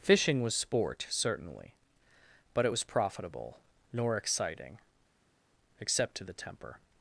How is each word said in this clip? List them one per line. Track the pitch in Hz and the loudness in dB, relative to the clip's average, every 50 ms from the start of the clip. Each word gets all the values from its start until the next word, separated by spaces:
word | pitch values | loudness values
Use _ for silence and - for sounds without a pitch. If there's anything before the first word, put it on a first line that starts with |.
Fishing | - - 196 196 - - 143 131 | 8 6 6 6 6 4 4 2
was | 120 113 - | 2 0 0
sport, | - - _ 123 120 104 69 - - - - | -2 -2 _ 2 2 2 2 -2 -6 -8 -6
certainly, | - - - 120 101 - 73 87 65 50 50 50 _ _ _ _ _ _ _ _ - - - - - - _ _ _ | -4 -2 0 0 0 -2 -6 -12 -14 -14 -16 -18 _ _ _ _ _ _ _ _ -20 -20 -20 -20 -20 -20 _ _ _
but | 123 120 | 2 2
it | 117 | 2
was | 120 117 - | 2 0 -4
profitable, | - - 127 104 98 - - - 85 - 60 57 62 - - _ _ _ _ _ _ - | 0 2 2 2 2 -2 -6 -10 -10 -10 -10 -10 -10 -14 -18 _ _ _ _ _ _ -4
nor | 120 120 117 110 | -2 0 0 0
exciting, | 104 - - - - 104 85 82 - - 64 - - _ _ _ _ _ _ _ _ _ _ _ _ _ _ _ _ _ _ _ _ | 0 0 -2 0 0 0 -2 -4 -8 -12 -16 -16 -20 _ _ _ _ _ _ _ _ _ _ _ _ _ _ _ _ _ _ _ _
except | 117 - - - 123 - _ | -4 0 2 2 2 0 _
to | - 98 | -12 -12
the | 95 | -10
temper. | - - - - 95 - - - - - _ _ _ _ | -10 -10 -10 -12 -12 -12 -12 -14 -14 -16 _ _ _ _